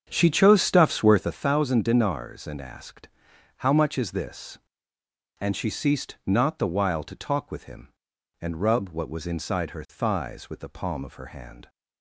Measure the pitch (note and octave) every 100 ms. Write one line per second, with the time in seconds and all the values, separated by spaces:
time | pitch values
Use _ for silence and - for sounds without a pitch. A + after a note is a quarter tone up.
0 | _ - E3+ - G3 G#3+ - F3+ D#3 -
1 | G#2+ G#2 - - C#3 D3 C3+ B2 A#2 A#2+
2 | G#2+ D2 A1+ A1 - D2 C2 A1 - -
3 | - _ _ _ _ _ C3 D3 D3+ -
4 | G#2+ F#2 C2+ - - - _ _ _ _
5 | _ _ _ _ G#2 G2 - - D3 C#3
6 | - - - G#2 C#3 - G2+ F#2 G2 D#2+
7 | - - - C#3+ - D2+ - A1+ A1+ _
8 | _ _ _ _ E2+ D#2+ G#2 A#2+ F#2+ D#2+
9 | C2+ E2 E2+ E2 - F#2+ E2+ E2 D2+ -
10 | A2+ F#2+ B1+ G#1+ - D#2 D2 - F#2 D2
11 | C2+ - C2 D2+ A#1+ A1+ - _ _ _